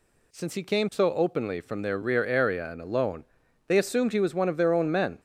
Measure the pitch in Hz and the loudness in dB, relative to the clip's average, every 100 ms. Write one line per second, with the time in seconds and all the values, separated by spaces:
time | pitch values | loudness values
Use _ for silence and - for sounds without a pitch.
0 | _ _ _ - 175 202 180 208 214 - | _ _ _ -10 -8 -8 -4 -2 0 2
1 | 185 - 170 - 110 90 - 104 101 98 | 2 4 0 0 -2 -4 -6 -6 -4 -2
2 | 113 123 107 127 120 90 82 85 85 120 | 0 0 2 2 2 0 -6 -10 -4 0
3 | 120 82 - _ _ _ _ 190 190 247 | 0 -4 -14 _ _ _ _ 0 2 0
4 | 247 214 185 170 185 156 170 170 160 175 | 0 2 0 0 -2 2 2 2 2 0
5 | 143 87 | -2 -4